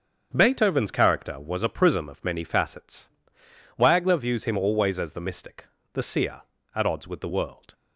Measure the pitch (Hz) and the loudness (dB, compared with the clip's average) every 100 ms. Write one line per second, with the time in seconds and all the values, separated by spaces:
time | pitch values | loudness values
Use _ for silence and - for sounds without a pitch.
0 | _ _ _ 123 220 262 208 147 104 - | _ _ _ 2 2 4 2 2 0 4
1 | 107 80 - 71 73 90 110 - 180 95 | 4 4 -4 -10 -6 -2 -2 2 2 2
2 | 73 71 90 85 85 101 82 - _ - | -4 -6 -4 -4 0 0 0 -6 _ -16
3 | - _ _ _ _ - - - 127 175 | -16 _ _ _ _ -20 -20 2 4 4
4 | 180 170 120 120 - 104 98 107 98 90 | 2 0 0 -2 -2 0 0 2 0 0
5 | 85 - 90 92 - - _ _ _ - | -4 -4 -6 -6 -12 -20 _ _ _ -6
6 | - 160 95 69 _ _ _ 107 101 78 | -4 -2 -2 -6 _ _ _ -2 -2 -2
7 | 87 90 87 95 76 - - _ _ | -6 -8 -4 -2 -4 -8 -20 _ _